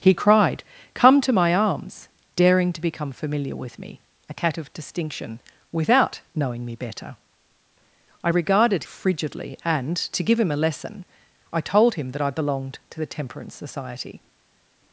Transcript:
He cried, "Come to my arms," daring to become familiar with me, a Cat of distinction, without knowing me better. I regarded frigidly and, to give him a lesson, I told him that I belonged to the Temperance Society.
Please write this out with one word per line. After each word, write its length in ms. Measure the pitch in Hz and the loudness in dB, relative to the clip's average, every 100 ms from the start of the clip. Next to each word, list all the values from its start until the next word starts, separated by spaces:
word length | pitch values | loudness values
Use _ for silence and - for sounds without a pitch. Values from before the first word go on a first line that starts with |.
He 140 | 190 | 6
cried, 480 | 185 208 214 165 135 _ - - | 4 4 4 4 -2 _ -20 -16
"Come 260 | - 247 277 | 6 6 8
to 100 | 262 | 4
my 220 | 220 170 | 4 4
arms," 560 | 175 214 139 - - - _ _ | 4 2 0 -6 -16 -20 _ _
daring 380 | - 180 185 180 | 2 4 6 2
to 80 | 165 | 0
become 300 | 165 - 143 | -4 -4 -6
familiar 440 | - 147 147 135 | -4 -4 -2 -4
with 220 | 135 131 - | -6 -10 -10
me, 240 | - - _ _ - | -14 -16 _ _ -16
a 60 | |
Cat 240 | - 170 165 | -4 -2 -4
of 160 | 147 | -10
distinction, 640 | - - 180 156 - 139 113 - _ _ | -12 -8 -6 -6 -6 -10 -12 -16 _ _
without 500 | 165 156 254 202 - _ | -2 4 4 4 -2 _
knowing 320 | 156 135 120 | -4 -2 -4
me 100 | 120 | -8
better. 420 | 117 120 - - - _ _ _ _ _ _ _ _ _ _ | -8 -10 -10 -14 -16 _ _ _ _ _ _ _ _ _ _
I 60 | 170 | 0
regarded 580 | 170 160 196 233 185 | 0 2 2 4 2
frigidly 760 | - - 190 175 151 - - 135 | -4 -4 -2 -2 -4 -6 -10 -6
and, 320 | 170 151 127 175 | -2 -2 -2 -4
to 260 | - - | -6 -4
give 160 | 170 226 | 0 0
him 140 | 190 | 2
a 60 | 147 | 0
lesson, 480 | 160 147 - - - _ _ _ _ | 0 -2 -10 -12 -16 _ _ _ _
I 80 | 170 | -6
told 320 | - 208 240 | 2 4 4
him 180 | 196 131 | 2 -6
that 80 | 135 | -2
I 80 | 143 | -2
belonged 500 | 139 147 139 135 - _ | -2 -2 -2 -6 -12 _
to 100 | - | -10
the 60 | 156 | -8
Temperance 480 | - 135 147 - | -6 -8 -10 -14
Society. 680 | - 143 - 127 120 - - _ _ _ _ _ _ _ | -12 -10 -10 -10 -10 -12 -14 _ _ _ _ _ _ _